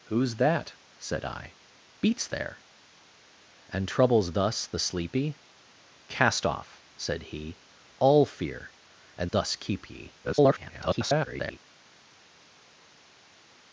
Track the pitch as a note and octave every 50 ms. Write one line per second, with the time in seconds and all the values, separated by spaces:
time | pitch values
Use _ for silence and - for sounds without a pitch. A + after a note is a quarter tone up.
0 | _ - G#2+ A#2 C3 B2 A2+ A2 B2+ D3+ E3+ C#3+ - - - - - - - -
1 | - - E2+ - - C2+ A1+ - G1+ - - - - - - - - - - -
2 | - G#3+ A#3 - - - - - - - - - - - - - - - - -
3 | - - - - - - - - - - - - - - - F#2+ F#2+ F#2 - -
4 | B2+ B2 B2 A2 F#2+ F2+ E2 G2+ F#2+ A2 A#2 - - - - E2 - - - F2
5 | E2+ F2 - C3 C#3+ D#3 C#3+ - - - - - - - - - - - - -
6 | - - - - B2+ A#2 - - - F2 - - - - - - - - - -
7 | - - D#2+ E2 E2 - - D#2 D#2 D#2 E2 - - - - - - - - -
8 | C3 C3+ D3 D3+ C#3 - - - F2+ D2 B1+ B1 - - - _ _ - - -
9 | - - - - F2+ E2+ - G2+ F2 - - - - - G2+ F#2 - - - -
10 | - - - - - - - - C#3+ C3+ - - - - - - - - - -
11 | - - C#3 D#3 D3 - - C2+ C2 - - - - - - - - - - -
12 | - - - - - - _ - - - - - _ - - _ - - - -
13 | - - _ _ _ - - - - - - - _ -